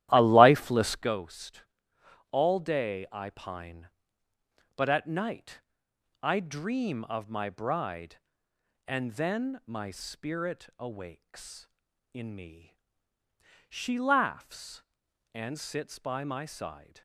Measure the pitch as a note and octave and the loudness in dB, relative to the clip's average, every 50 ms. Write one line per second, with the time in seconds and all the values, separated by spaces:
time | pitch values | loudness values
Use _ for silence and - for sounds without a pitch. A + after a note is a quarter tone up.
0 | _ - B2 B2+ A#2 A2+ A2+ A2+ A#2+ C3 D3 - - - B2 A#2 G#2 - - - | _ 6 6 6 8 10 12 12 12 12 12 6 2 0 0 2 2 0 -2 -4
1 | - B2 G#2+ G2 F2 - - - - - - - - _ _ _ _ _ _ _ | -2 -4 -4 -4 -6 -12 -16 -18 -18 -18 -18 -20 -20 _ _ _ _ _ _ _
2 | _ - - _ _ _ - C3+ D3+ F3 F#3 F#3+ D#3+ E3 D#3 C#3+ B2 G#2+ G2 F#2+ | _ -20 -20 _ _ _ 0 2 2 4 2 0 -2 -2 -2 0 0 -2 -4 -6
3 | F#2+ - - G#2 G2 G2+ - - - G2 F2+ F2 E2+ E2+ E2+ E2 E2 - _ _ | -8 -10 -10 -10 -10 -10 -10 -12 -12 -10 -10 -10 -12 -14 -16 -18 -20 -20 _ _
4 | _ _ _ _ _ _ _ _ _ _ _ _ _ _ _ - C3+ C#3 C#3+ D3+ | _ _ _ _ _ _ _ _ _ _ _ _ _ _ _ -2 0 2 2 0
5 | - D#3 D#3+ F3 G#3+ A#3 F3+ - _ - - - _ _ _ _ _ _ _ _ | 0 -4 -4 -4 -4 -4 -8 -10 _ -20 -20 -20 _ _ _ _ _ _ _ _
6 | _ _ _ _ - C#3+ F3 G#3 F3+ D#3 C#3+ D3 D#3 G#3 B3 C4 B3 G#3 C#3+ A2+ | _ _ _ _ -2 -2 -2 -2 -4 -6 -10 -8 -6 -4 -4 -4 -2 -4 -4 -6
7 | A2 - A2+ A2+ G#2 G#2 A2+ G#2+ G#2 G2+ F#2+ - A2 B2 D3+ E3+ D3 G2 F2 E2+ | -6 -6 -8 -8 -6 -6 -6 -6 -6 -6 -6 -6 -4 -2 -2 -2 -4 -6 -8 -10
8 | E2+ E2 - _ _ _ _ _ _ _ _ _ _ _ _ _ _ - C3 C3 | -12 -16 -20 _ _ _ _ _ _ _ _ _ _ _ _ _ _ -6 -4 -4
9 | B2+ A#2+ G#2 A#2+ D#3 F3 G3+ A3+ B3+ C4+ C4 A#3+ _ - A#2 A2 G#2 G2 F#2+ - | -4 -6 -4 -4 -2 -2 -2 -2 -4 -6 -8 -10 _ -10 -8 -8 -8 -8 -10 -12
10 | - - - _ - D3+ D#3+ E3+ E3+ F3+ E3 _ - - _ - A#2+ B2 A2 G2 | -14 -14 -14 _ -8 -8 -6 -6 -6 -6 -8 _ -16 -20 _ -12 -12 -12 -10 -10
11 | F#2 F2 D#2+ _ _ _ - - - - - - - _ _ _ _ _ _ _ | -12 -14 -14 _ _ _ -20 -20 -18 -18 -18 -20 -20 _ _ _ _ _ _ _
12 | _ _ - B2 A#2 A2+ G#2 G2 F2+ E2 D#2+ E2 E2 D#2+ _ _ _ _ _ _ | _ _ -14 -12 -12 -10 -12 -12 -14 -16 -18 -20 -20 -20 _ _ _ _ _ _
13 | _ _ _ _ _ _ _ _ _ - - - _ _ - - - - B3 B3 | _ _ _ _ _ _ _ _ _ -20 -20 -20 _ _ -14 -10 -4 -4 -4 -2
14 | B3+ C4+ C#4 C4+ A3 A#2 - - - _ - - - - - - _ _ _ _ | 2 2 4 4 2 0 -4 -10 -18 _ -20 -18 -16 -18 -18 -20 _ _ _ _
15 | _ _ _ _ _ _ - A2+ A2+ A#2+ D3 D3+ - - - - - - - - | _ _ _ _ _ _ -10 -8 -8 -8 -8 -10 -12 -8 -8 -10 -10 -10 -16 -12
16 | _ C#3 B2+ C3 C#3+ D3 C3 C3+ D3+ D3+ - - G2+ E2 D#2 C#2+ D2 - _ - | _ -8 -6 -6 -6 -6 -6 -8 -8 -12 -10 -10 -10 -10 -10 -14 -20 -20 _ -20